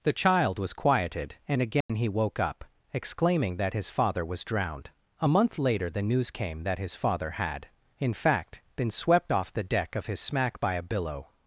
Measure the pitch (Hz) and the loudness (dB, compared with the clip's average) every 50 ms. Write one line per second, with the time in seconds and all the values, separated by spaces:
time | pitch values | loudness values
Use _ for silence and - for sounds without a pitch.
0 | _ 156 139 - - 190 185 180 151 104 92 - 95 87 - - - 151 135 110 | _ 0 0 4 4 4 6 6 4 2 2 0 -2 -4 -4 2 4 4 4 4
1 | 90 85 - 85 73 - - - _ - 143 127 127 110 - 147 - - 113 107 | 2 0 -2 -6 -6 -6 -10 -16 _ -2 0 0 0 2 0 -2 0 0 -2 0
2 | 120 110 95 107 110 104 _ - 98 78 - _ - - _ _ _ _ - 131 | 0 0 2 2 0 0 _ 0 -2 -2 -2 _ -16 -20 _ _ _ _ -8 -6
3 | - - - - 165 175 180 160 123 92 90 90 101 95 92 110 95 - - - | -4 -4 -2 2 2 2 4 2 2 0 0 0 -2 0 0 -2 -4 -2 0 2
4 | 123 104 90 - 82 80 90 85 - - 113 104 95 82 76 69 - - _ _ | 2 2 2 0 -2 -2 -4 -6 -4 -2 0 0 0 0 -4 -8 -12 -16 _ _
5 | _ _ _ _ 170 143 156 190 233 233 - - 139 131 117 95 90 85 82 104 | _ _ _ _ 0 4 4 4 4 2 0 0 0 2 2 2 0 -2 -2 -2
6 | 98 107 120 127 123 - - - 113 85 80 80 82 95 92 87 95 90 - - | 0 2 2 0 0 -2 -4 -6 -6 -6 -6 -4 -2 -4 -2 -2 -4 -6 -4 -2
7 | - 117 92 85 80 78 78 - 98 78 73 67 - - _ _ _ _ _ _ | -2 -2 0 0 -2 -6 -4 -4 -4 -4 -4 -8 -12 -16 _ _ _ _ _ _
8 | 143 123 110 - - 160 139 98 - _ - - _ _ _ - 123 113 - - | -2 -2 -2 2 2 2 2 2 -2 _ -18 -20 _ _ _ -4 -2 -2 -2 -2
9 | - 165 170 175 - - 127 98 87 - _ 113 101 95 120 101 85 - - 110 | 4 4 4 4 4 2 0 0 0 -2 _ -6 -2 0 0 0 0 -2 -4 -6
10 | - - 101 - - - 143 139 131 120 - - - 98 92 87 87 87 110 101 | -4 -4 -4 -2 -2 -2 0 -2 -2 -2 -2 -2 -2 0 0 -2 -2 -2 -4 -2
11 | 87 78 73 69 65 _ _ _ _ | -2 -4 -6 -8 -10 _ _ _ _